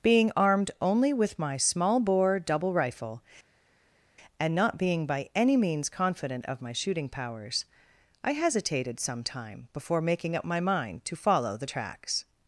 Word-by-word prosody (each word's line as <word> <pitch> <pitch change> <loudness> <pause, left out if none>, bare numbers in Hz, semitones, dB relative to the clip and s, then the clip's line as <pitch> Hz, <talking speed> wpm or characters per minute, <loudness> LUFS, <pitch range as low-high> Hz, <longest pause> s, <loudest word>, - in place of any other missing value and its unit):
Being 225 -1 +6
armed 195 0 +4
only 235 +10 +3
with 215 -7 0
my 150 -5 -3
small 180 - +4
bore 190 -3 +3
double 170 +2 -1
rifle, 120 -8 -2 1.2
and 160 +1 0
not 200 +6 +2
being 175 -4 0
by 140 -1 -3
any 250 +6 +5
means 160 - +1
confident 145 -9 -3
of 135 -1 -7
my 120 -1 -9
shooting 160 +1 -2
powers, 115 -5 -5 0.6
I 270 - +1
hesitated 170 - -1
some 120 -3 -3
time 120 -2 -8
before 165 +3 -2
making 170 0 -1
up - - -3
my 170 0 -1
mind 190 +1 -2
to 170 - -4
follow 155 - +1
the 140 - -8
tracks. 140 -1 -4
170 Hz, 160 wpm, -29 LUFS, 135-195 Hz, 1.2 s, Being